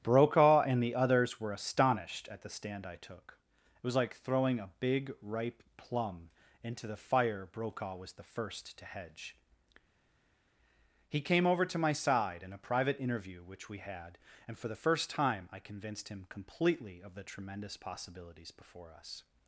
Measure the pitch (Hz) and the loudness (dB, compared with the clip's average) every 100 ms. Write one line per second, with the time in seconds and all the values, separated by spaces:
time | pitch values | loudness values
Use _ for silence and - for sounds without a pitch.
0 | 110 127 147 165 151 151 135 123 117 123 | 8 8 8 8 8 8 6 2 2 2
1 | 127 127 120 - 110 101 - - 165 107 | 4 6 4 -2 -6 -6 -4 4 6 4
2 | 85 - - 101 101 - 107 101 95 85 | -2 -12 -12 -12 -12 -8 -8 -8 -8 -12
3 | - 90 - - _ _ _ _ 123 127 | -14 -16 -18 -20 _ _ _ _ 0 2
4 | 117 - - 131 131 123 95 _ 127 135 | 0 -4 0 2 2 0 -4 _ 0 0
5 | 139 120 101 110 117 - _ - - 120 | -2 -12 -6 -4 -4 -8 _ -20 -4 -2
6 | 110 87 85 _ _ _ 120 117 110 107 | -2 -6 -16 _ _ _ -10 -8 -8 -10
7 | - 131 120 101 92 113 110 - 101 92 | 0 2 2 -2 -8 -6 -6 -4 -8 -8
8 | 92 - - - 107 - - - - 104 | -12 -16 -12 -6 -6 -8 -14 -18 -14 -12
9 | 82 78 - - _ _ _ - _ _ | -12 -14 -16 -16 _ _ _ -20 _ _
10 | _ _ _ _ _ _ _ _ _ _ | _ _ _ _ _ _ _ _ _ _
11 | _ 147 143 175 180 175 180 170 156 147 | _ -4 2 4 6 4 2 2 0 2
12 | - 127 101 85 92 98 - 123 135 139 | 2 2 2 -4 -12 -14 -2 0 2 0
13 | 127 120 92 90 87 95 - 101 101 90 | -2 -2 -6 -14 -14 -14 -12 -12 -10 -10
14 | 85 87 - - - 117 113 107 156 160 | -12 -18 -20 -18 -14 -8 -8 -2 0 0
15 | - - 135 104 90 95 - 104 107 104 | -2 0 0 0 -8 -16 -12 -10 -8 -10
16 | - 101 95 101 98 - 170 170 107 87 | -10 -12 -12 -14 -14 0 0 0 -8 -16
17 | 95 92 98 - 98 101 101 - - 92 | -16 -14 -14 -12 -10 -10 -10 -10 -10 -10
18 | - 90 85 85 85 - - 87 82 80 | -12 -14 -16 -16 -20 -20 -20 -18 -18 -18
19 | - - _ _ | -16 -18 _ _